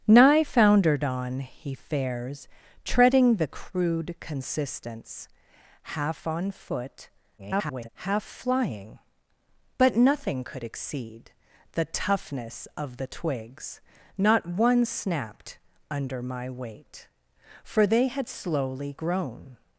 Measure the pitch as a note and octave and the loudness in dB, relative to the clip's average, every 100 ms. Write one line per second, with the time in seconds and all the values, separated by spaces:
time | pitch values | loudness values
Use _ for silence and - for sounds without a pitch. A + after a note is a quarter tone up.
0 | - A3+ C4+ D4+ D#4 B3+ G#3+ G#3 E3+ C#3+ | 8 8 10 6 2 4 6 6 4 2
1 | C#3 B2+ B2+ C3 C3 - C#3+ C3+ _ D3 | -2 -2 -4 -6 -8 -10 -10 -10 _ -4
2 | C3 B2 B2 C#3+ - - - - - - | -2 -4 -8 -10 -16 -20 -20 -16 0 6
3 | B3 C4 B3 G#3 D3+ - - F#3 F3 E3 | 6 6 4 4 0 -4 -6 -2 0 0
4 | D#3+ E3+ - C#3+ C3 - C#3+ - A#2 A2+ | -4 -10 -8 -8 -6 -6 -6 -8 -10 -12
5 | - - - _ _ _ _ _ - D#3+ | -14 -18 -18 _ _ _ _ _ -10 -4
6 | D3 D#3+ E3 D#3+ F#3+ - - C#3 B2+ - | -4 -4 -6 -4 -4 -8 -6 -6 -6 -12
7 | - _ _ _ G3 G3 D#3+ C3 A#2 - | -20 _ _ _ -4 -2 -2 -8 -10 -10
8 | G3 G#3 - - B3 B3+ A3 G#2+ G#3+ - | -4 -4 -4 -8 -2 0 -2 -4 -12 -18
9 | _ _ _ _ _ _ _ - B3+ - | _ _ _ _ _ _ _ 2 4 6
10 | B3+ D4 - C3 B2 C#3 A#2 - - C#3+ | 4 4 -2 -6 -6 -8 -10 -10 -8 -8
11 | A2+ A2+ - _ _ _ _ - D#3+ - | -8 -14 -20 _ _ _ _ -4 -4 -4
12 | - G3 - C3+ A#2 - - - C#3+ B2 | -2 -2 -2 -8 -8 -12 -16 -10 -10 -8
13 | C3+ - E3 B2+ A2+ C3+ - - _ _ | -10 -4 -4 -4 -10 -14 -16 -16 _ _
14 | - - G3+ A3 F3 F3 A#3+ B3 A#3 - | -14 0 2 2 0 0 2 4 0 -4
15 | F#3+ D#3+ A2 - - - _ _ _ C#3+ | -4 -4 -4 -12 -20 -20 _ _ _ -6
16 | C3+ B2+ B2+ B2+ B2+ B2+ A#2+ A2 _ - | -4 -6 -6 -6 -8 -8 -10 -12 _ -20
17 | - _ _ _ _ - - - G3+ A3+ | -20 _ _ _ _ -20 -2 2 4 4
18 | B3+ C#4 B3 - F3+ D3+ C3+ C3 C#3+ C#3 | 2 -2 -8 -8 -2 0 0 -4 -8 -6
19 | D#3+ F#3 D#3 G#2+ F#2 A#2+ _ | -4 -2 -4 -8 -16 -20 _